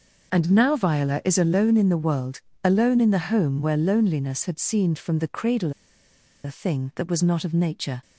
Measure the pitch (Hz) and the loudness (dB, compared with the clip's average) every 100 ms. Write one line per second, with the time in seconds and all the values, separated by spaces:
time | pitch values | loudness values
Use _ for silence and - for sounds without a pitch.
0 | _ _ _ 180 165 196 262 294 180 147 | _ _ _ 0 4 4 4 2 0 0
1 | 139 139 196 180 165 185 220 226 196 170 | 0 0 0 0 2 2 2 2 2 2
2 | 156 143 127 131 - - 185 196 240 240 | 0 -2 -4 -10 -18 -4 0 2 2 2
3 | 226 196 165 220 147 135 151 151 170 220 | 2 2 0 0 0 0 0 0 0 2
4 | 214 151 135 131 - 165 - 220 185 156 | 2 0 -4 -6 -6 -6 -4 0 0 -2
5 | - 160 160 - 233 247 160 - _ _ | -2 -2 -2 -4 -4 -2 -4 -6 _ _
6 | _ _ _ _ 143 - 190 139 135 - | _ _ _ _ -12 -6 -4 -2 -4 -6
7 | 165 170 175 170 170 170 170 151 - 123 | -4 0 0 0 0 0 0 -4 -8 -8
8 | _ | _